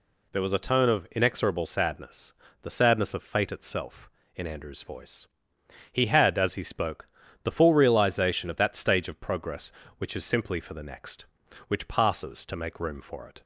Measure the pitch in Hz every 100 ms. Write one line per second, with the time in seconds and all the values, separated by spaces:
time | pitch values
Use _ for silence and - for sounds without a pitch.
0 | _ _ _ 98 92 95 - 131 127 107
1 | 85 113 120 - 107 87 82 - 85 76
2 | - - - _ - _ 87 - 120 110
3 | 101 - - 107 98 90 - 95 64 -
4 | - _ _ - 85 78 73 69 - 65
5 | - - - _ _ _ _ - - -
6 | 117 151 113 87 95 - 87 - 82 78
7 | - _ - _ - - 165 151 131 113
8 | 101 95 92 90 90 87 101 - - 95
9 | - 80 - 90 82 76 - - - _
10 | 95 95 - 117 - 87 - 80 73 65
11 | - - - _ _ - - 101 - -
12 | 110 95 73 - - 87 82 - 82 71
13 | - 65 58 -